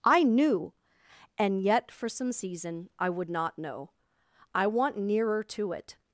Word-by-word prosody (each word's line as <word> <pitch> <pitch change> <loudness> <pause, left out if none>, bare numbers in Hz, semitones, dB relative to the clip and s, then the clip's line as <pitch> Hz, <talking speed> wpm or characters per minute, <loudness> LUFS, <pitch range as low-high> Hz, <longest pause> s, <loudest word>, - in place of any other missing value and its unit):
I 325 +3 +8
knew, 275 +3 +4 0.6
and 195 -2 +2
yet 225 +4 +3
for 235 - -6
some 250 +3 -3
season 175 -6 -7
I 180 - +1
would 180 -1 -4
not 165 -1 -2
know. 155 -3 -9 0.6
I 185 +1 +3
want 240 +4 +1
nearer 215 +1 +1
to 210 -3 -4
it. - - -10
205 Hz, 155 wpm, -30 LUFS, 180-235 Hz, 0.6 s, I